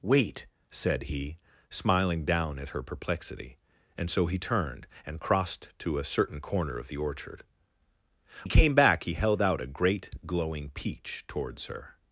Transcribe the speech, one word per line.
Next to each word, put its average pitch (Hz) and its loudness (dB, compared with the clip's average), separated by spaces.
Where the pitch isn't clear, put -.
"Wait!" 110 2
said 71 2
he, 71 -6
smiling 92 2
down 82 0
at 69 -8
her 73 -6
perplexity, - -8
and 87 0
so 92 6
he 90 -2
turned, 82 -2
and 78 -8
crossed - 0
to 76 -2
a 71 -4
certain - 0
corner 76 -2
of 62 -8
the 71 -8
orchard. - -6
He 90 -10
came 151 8
back 120 6
he 87 -4
held 107 2
out 87 2
a 65 -8
great, 92 0
glowing 80 -4
peach - -8
towards 64 -4
her. - -12